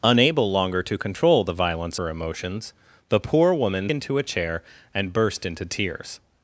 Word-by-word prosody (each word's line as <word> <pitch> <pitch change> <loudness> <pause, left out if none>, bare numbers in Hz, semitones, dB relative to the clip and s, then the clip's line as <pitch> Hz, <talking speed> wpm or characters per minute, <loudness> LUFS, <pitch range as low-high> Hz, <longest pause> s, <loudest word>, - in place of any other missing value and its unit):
Unable 120 0 +6
longer 95 -1 +1
to 100 +3 -4
control 110 - +3
the 90 - -4
violence 85 -1 -2
her 85 -3 -3
emotions, 90 +7 -7 0.4
the - - +4
poor 170 +4 +4
woman 100 - -1
into 140 -2 -2
a 140 - +2
chair 85 -9 -3 0.3
and 95 -2 -2
burst 110 -2 0
into 85 -3 -6
tears. - - -5
95 Hz, 170 wpm, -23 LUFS, 90-120 Hz, 0.4 s, Unable